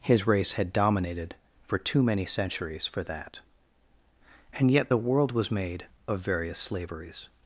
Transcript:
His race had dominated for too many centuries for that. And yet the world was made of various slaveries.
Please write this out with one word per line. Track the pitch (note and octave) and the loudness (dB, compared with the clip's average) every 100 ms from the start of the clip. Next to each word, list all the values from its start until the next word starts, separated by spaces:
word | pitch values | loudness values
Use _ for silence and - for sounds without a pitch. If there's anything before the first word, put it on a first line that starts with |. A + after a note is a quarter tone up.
His | - A#2 G#2+ | 4 4 6
race | G2+ F#2+ | 2 2
had | - F2+ | -2 -2
dominated | G#2 G#2 G2+ F2 E2+ E2 - _ _ | 2 4 2 -2 -6 -10 -12 _ _
for | - F#2+ | -4 -2
too | - C#3+ | 2 2
many | A#2+ G#2 | 2 2
centuries | F#2 - F#2+ - E2 D#2 - | 0 -2 -2 -4 -8 -6 -6
for | - | -6
that. | E2 D#2 - - _ _ _ _ _ _ _ _ _ - _ | -6 -8 -10 -18 _ _ _ _ _ _ _ _ _ -20 _
And | - C3 | 2 4
yet | C#3 - | 4 4
the | A#2+ | 0
world | A#2+ C3+ C#3 | 2 2 2
was | A#2+ G#2 | 0 0
made | G#2 F2+ F2+ - - - | -2 -2 -6 -12 -14 -6
of | G2 | -4
various | F#2+ F2 E2 E2 | -2 -2 -2 -4
slaveries. | - G2 E2+ D#2+ E2 - - _ | -4 -4 -6 -10 -12 -16 -18 _